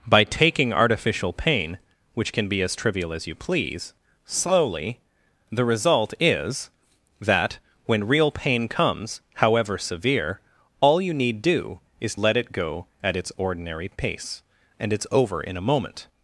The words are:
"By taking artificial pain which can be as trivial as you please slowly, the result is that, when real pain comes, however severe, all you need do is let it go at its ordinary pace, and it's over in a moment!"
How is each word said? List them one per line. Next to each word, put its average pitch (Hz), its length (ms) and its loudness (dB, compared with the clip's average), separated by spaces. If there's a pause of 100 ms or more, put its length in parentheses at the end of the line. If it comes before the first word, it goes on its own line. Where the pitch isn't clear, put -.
"By 107 160 8
taking 143 500 2
artificial 107 580 2
pain 95 460 -2 (380)
which - 180 -4
can 107 140 0
be 95 160 0
as 92 120 -2
trivial 90 380 -2
as 80 140 -8
you 80 80 -10
please 87 580 -6 (320)
slowly, 120 760 -2 (500)
the 120 140 0
result 117 540 2
is 110 520 -2 (480)
that, 101 400 2 (260)
when 104 220 0
real 147 240 2
pain 120 380 -2
comes, - 520 -2 (140)
however 110 420 4
severe, 90 640 -2 (380)
all 151 220 6
you 180 120 -2
need 123 280 0
do 139 400 -2 (180)
is 110 160 -4
let 107 220 2
it 120 160 -2
go 82 340 -4 (160)
at 95 140 0
its 90 200 -6
ordinary 85 520 -4
pace, - 540 -8 (360)
and 107 140 -2
it's 107 200 -2
over 98 300 2
in 92 140 -8
a 90 100 -6
moment!" 127 420 -2 (160)